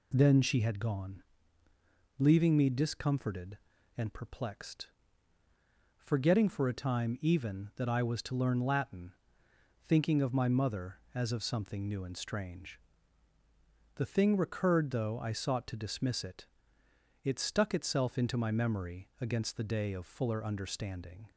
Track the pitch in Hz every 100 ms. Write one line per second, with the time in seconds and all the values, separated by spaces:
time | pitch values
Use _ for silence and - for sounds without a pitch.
0 | _ 127 143 135 127 127 113 101 110 98
1 | 95 95 - _ _ _ _ _ _ _
2 | _ - 139 160 165 151 139 123 151 -
3 | 147 139 110 92 90 101 _ _ _ -
4 | 113 - 117 - 117 98 - - - _
5 | _ _ _ _ _ _ _ _ _ _
6 | - 143 143 190 208 - 131 120 131 120
7 | 117 120 156 170 117 95 101 - 120 120
8 | 120 117 - 127 127 123 127 139 139 90
9 | 90 _ _ _ _ _ _ _ - 160
10 | 156 151 135 131 123 123 135 101 90 -
11 | _ 127 117 117 - 117 101 101 101 101
12 | 90 92 - 107 92 87 87 - _ _
13 | _ _ _ _ _ _ _ _ _ -
14 | 135 - 202 202 170 - 185 165 147 120
15 | 107 117 117 110 - 127 - 110 107 -
16 | 127 - 92 - - _ _ _ _ _
17 | _ _ 139 127 - - 208 170 - 143
18 | 127 - 120 127 110 110 117 104 87 90
19 | 95 _ 120 117 110 - 107 110 104 92
20 | 87 - 123 110 107 101 95 - 101 92
21 | 87 90 107